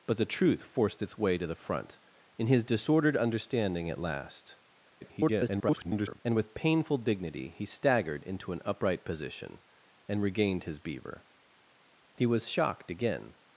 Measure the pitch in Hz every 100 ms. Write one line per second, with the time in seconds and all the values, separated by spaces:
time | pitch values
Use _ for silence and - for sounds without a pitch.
0 | - 107 107 - 180 - - - 104 -
1 | 101 - 101 90 85 82 - 78 52 -
2 | _ _ _ - 117 131 113 113 - 156
3 | 151 135 117 113 - 120 101 87 85 -
4 | 85 69 64 - - - _ _ _ _
5 | - - 156 107 - 98 - - 85 104
6 | 104 - 120 113 104 - 160 160 151 139
7 | 113 101 85 69 65 - 104 - 139 123
8 | 78 73 - 95 - 85 - 101 104 85
9 | - 80 69 - 50 - _ _ _ _
10 | - 104 101 98 104 90 87 76 85 65
11 | - - _ _ _ _ _ _ _ _
12 | _ - 120 117 - - 147 - - 87
13 | 117 69 53 - _